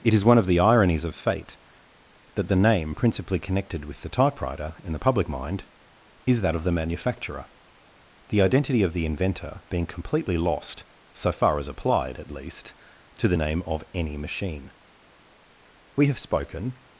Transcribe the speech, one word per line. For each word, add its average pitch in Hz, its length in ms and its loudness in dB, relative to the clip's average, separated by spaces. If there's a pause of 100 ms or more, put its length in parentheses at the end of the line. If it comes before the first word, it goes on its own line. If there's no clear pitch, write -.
It 110 120 6
is 101 100 4
one 120 140 10
of 95 80 2
the 90 120 6
ironies 92 460 6
of 78 100 -6
fate 85 420 -4 (760)
that 95 140 -4
the 98 80 2
name 92 400 2
principally 101 420 0
connected 92 480 -4
with 73 160 -12
the - 80 -10
typewriter 80 640 -2 (100)
in 82 100 -6
the 78 120 -6
public 120 240 2
mind 73 380 -6 (600)
is 123 140 2
that 85 160 0
of 80 80 -4
the 90 80 0
manufacturer, 80 760 -4 (800)
the 104 100 2
identity 120 420 4
of 85 120 2
the 85 120 -2
inventor 78 640 -4
being 87 180 -2
completely 104 520 -4
lost, 82 480 -2 (260)
so - 200 -2
far 80 260 2
as 71 100 -4
applied, 71 500 -2
at 69 140 -14
least, 71 420 -10 (440)
to 113 100 0
the 87 100 4
name 80 300 0
of 78 180 -4 (100)
any 78 240 -4
machine. 76 540 -8 (1200)
We 143 120 4
have 139 120 0
spoken 85 580 -4 (220)